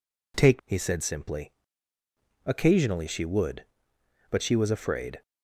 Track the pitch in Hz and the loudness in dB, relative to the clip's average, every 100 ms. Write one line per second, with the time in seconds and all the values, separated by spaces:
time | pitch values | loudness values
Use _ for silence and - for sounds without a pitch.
0 | _ _ _ - 139 127 _ 95 - 87 | _ _ _ 4 4 4 _ -4 -2 -4
1 | - 76 78 76 76 _ _ _ _ _ | -4 -8 -8 -10 -10 _ _ _ _ _
2 | _ _ _ _ - - 160 196 127 87 | _ _ _ _ -6 2 4 4 2 -2
3 | 78 - 82 101 78 64 - _ _ _ | -6 -6 -2 0 -2 -6 -16 _ _ _
4 | _ _ _ 98 - 117 104 107 - 67 | _ _ _ -4 0 0 0 -2 -4 -6
5 | 62 - _ _ | -6 -12 _ _